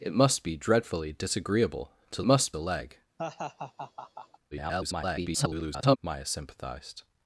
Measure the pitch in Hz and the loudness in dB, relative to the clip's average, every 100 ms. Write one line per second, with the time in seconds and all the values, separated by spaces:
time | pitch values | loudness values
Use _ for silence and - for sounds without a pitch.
0 | - 92 135 - 85 80 - 113 - 85 | 0 4 4 4 -2 -4 4 4 4 -4
1 | 78 78 92 - 87 104 101 69 - _ | -4 -6 -4 -2 2 2 2 0 -10 _
2 | _ - 92 135 - 78 85 82 60 - | _ -2 4 6 4 -2 -4 -4 -6 -18
3 | _ _ 160 - 151 - 139 - 139 - | _ _ -8 -6 -10 -10 -14 -12 -14 -14
4 | 123 - - _ _ 73 78 87 85 85 | -16 -18 -20 _ _ -6 -2 -2 -2 -4
5 | 73 80 87 80 80 80 78 73 135 135 | -2 -2 -2 0 0 0 -4 0 4 4
6 | 82 71 69 - 71 - 65 65 - - | 2 -4 -4 -6 -8 -10 -10 -10 -12 -18
7 | _ _ | _ _